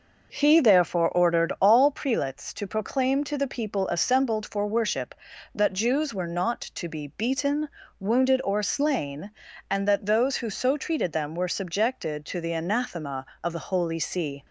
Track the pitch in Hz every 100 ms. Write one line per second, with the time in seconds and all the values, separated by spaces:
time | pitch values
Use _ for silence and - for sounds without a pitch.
0 | _ _ _ - 294 320 247 180 170 180
1 | 165 180 175 165 165 - 196 233 285 -
2 | 277 202 139 - - - 202 220 214 277
3 | 254 277 294 285 269 - 214 202 190 170
4 | - 254 262 214 208 208 208 220 214 139
5 | 123 - - - - - 208 185 233 277
6 | 311 202 170 170 196 - - - 170 151
7 | 147 - 233 262 285 294 302 - - _
8 | 190 240 262 262 202 202 202 - 294 254
9 | 143 139 202 - - - _ 196 196 202
10 | 185 220 262 - 226 - 254 285 - 320
11 | 180 156 147 165 180 - 185 196 226 -
12 | 160 151 151 180 165 165 170 226 247 170
13 | 147 135 127 - 170 160 - 185 170 165
14 | - 185 151 139 _